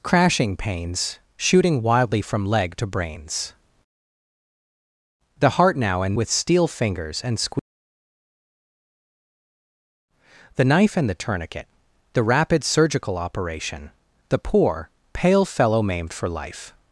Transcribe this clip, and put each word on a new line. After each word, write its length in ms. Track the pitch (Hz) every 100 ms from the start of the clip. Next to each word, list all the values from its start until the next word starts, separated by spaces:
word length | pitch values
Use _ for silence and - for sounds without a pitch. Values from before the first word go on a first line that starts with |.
Crashing 540 | - 180 180 - 117 92
pains 600 | 110 87 85 90 - - _ _
shooting 440 | - 185 180 139
wildly 400 | 113 120 120 110
from 240 | - 110
leg 300 | 98 110 90 87
to 100 | 104
brains 640 | 95 85 73 73 - - _ _ _ _ _ _ _ _ _ _ _ _ _ _ _ _ _ _ _
the 80 | 139
heart 260 | - 185
now 280 | 147 107 90
and 120 | 95 104
with 140 | 107
steel 360 | - - 175 165
fingers 540 | - 110 90 78 -
and 160 | 127 110
squeezed... 220 | - - _ _ _ _ _ _ _ _ _ _ _ _ _ _ _ _ _ _ _ _ _ _ _ _ _ _ _ - - -
The 80 |
knife 320 | 131 160 214 -
and 140 | 123
the 40 |
tourniquet, 520 | 90 - 95 82 - - _ _ _ _
the 80 | 127
rapid 420 | 110 131 160 165
surgical 540 | - - 156 139 - 90
operation: 720 | 87 110 87 80 - - 73 _ _ _ _
the 80 | 135
poor, 500 | - 208 135 80 82 _ _
pale 320 | - 180 196
fellow 380 | 190 - 120 110
maimed 300 | 104 87 85
for 160 | - 90
life. 440 | 82 69 - - _ _